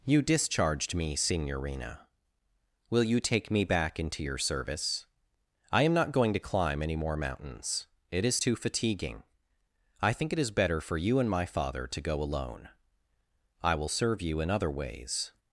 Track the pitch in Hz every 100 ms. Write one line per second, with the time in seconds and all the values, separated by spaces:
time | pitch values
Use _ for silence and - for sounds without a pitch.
0 | 127 147 135 160 - - 82 73 - 87
1 | 80 71 - 87 71 67 69 67 58 -
2 | - _ _ _ _ _ _ _ _ 117
3 | 113 120 - 113 - 107 95 87 78 -
4 | 80 - 73 67 - 71 67 73 - -
5 | - _ _ _ _ _ _ 110 156 170
6 | 156 135 113 98 - 101 82 71 78 80
7 | 78 78 69 65 73 60 - - - _
8 | _ 87 120 - - 113 120 - 113 98
9 | 69 55 - _ _ _ _ _ _ _
10 | 104 117 156 165 123 104 90 80 - 82
11 | 92 135 120 90 87 - 69 65 64 -
12 | 78 76 73 73 64 78 - _ _ _
13 | _ _ _ _ _ _ 87 80 76 -
14 | 117 110 85 78 80 104 87 69 69 -
15 | - - - _ _